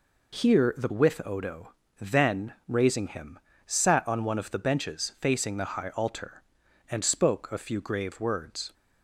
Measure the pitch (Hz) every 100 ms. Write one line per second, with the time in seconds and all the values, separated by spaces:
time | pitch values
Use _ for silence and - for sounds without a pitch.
0 | _ _ _ - 240 202 123 - 123 107
1 | 156 - - 98 95 82 87 _ _ _
2 | 98 139 135 98 110 - - 120 127 123
3 | 98 87 76 80 _ _ _ - 185 151
4 | - 113 110 107 - 95 131 139 - 78
5 | - _ 139 131 110 101 95 - 92 -
6 | 113 - - - _ _ _ _ _ 117
7 | - - 165 101 - 104 - 107 - 101
8 | 95 - 113 98 76 - - _ _ _